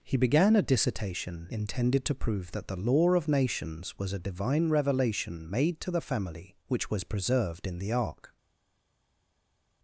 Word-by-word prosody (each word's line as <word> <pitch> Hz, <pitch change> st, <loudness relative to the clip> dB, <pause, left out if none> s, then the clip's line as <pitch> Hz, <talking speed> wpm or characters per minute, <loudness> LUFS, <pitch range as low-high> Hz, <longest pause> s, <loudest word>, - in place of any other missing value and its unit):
He 135 Hz, -, -1 dB
began 150 Hz, -, +6 dB
a 210 Hz, -, +7 dB
dissertation 95 Hz, -, -1 dB
intended 125 Hz, +4 st, 0 dB
to 145 Hz, -, +2 dB
prove 100 Hz, -9 st, -4 dB
that -, -, -7 dB
the 95 Hz, -, -4 dB
law 135 Hz, -, +4 dB
of 175 Hz, -4 st, +2 dB
nations 110 Hz, -, -1 dB
was 100 Hz, -1 st, -4 dB
a 100 Hz, -, -4 dB
divine 120 Hz, -, 0 dB
revelation 130 Hz, -, 0 dB
made 150 Hz, -, 0 dB
to -, -, -4 dB
the 170 Hz, -2 st, 0 dB
family 95 Hz, -, -6 dB
which -, -, -1 dB
was 100 Hz, -3 st, -2 dB
preserved 100 Hz, -4 st, -1 dB
in 90 Hz, -1 st, -6 dB
the 100 Hz, +4 st, -4 dB
ark. 120 Hz, -2 st, -3 dB
115 Hz, 160 wpm, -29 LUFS, 95-140 Hz, -, a